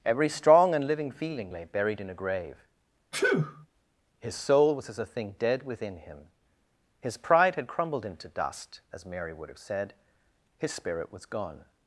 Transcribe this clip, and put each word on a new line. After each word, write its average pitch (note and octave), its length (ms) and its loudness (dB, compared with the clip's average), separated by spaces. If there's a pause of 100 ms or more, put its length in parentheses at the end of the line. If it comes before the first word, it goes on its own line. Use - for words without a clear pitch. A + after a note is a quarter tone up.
Every C#3 260 2
strong E3+ 440 8
and C#3+ 140 0
living D3+ 240 -2
feeling B2+ 420 -8
lay E2+ 140 -10
buried G#2 340 0
in F#2+ 100 -8
a F#2 40 -10
grave. F2+ 420 -4 (1600)
His A2+ 140 -8
soul D3 400 4
was C3 140 -8
as G#2+ 100 -10
a A2+ 60 -2
thing G2+ 340 -8
dead B2 260 0
within G#2 340 -8
him; D2+ 320 -18 (720)
his B2 160 -6
pride F3 380 6
had C3 100 -4
crumbled D3+ 400 -4
into F2+ 220 -10
dust, - 520 -6 (100)
as D#2+ 140 -14
Mary F2+ 300 -8
would D#2 160 -12
have - 80 -18
said: G2 340 -4 (640)
his - 160 -6
spirit E2+ 400 -6
was F#2+ 140 -16
gone. G2 400 -8 (200)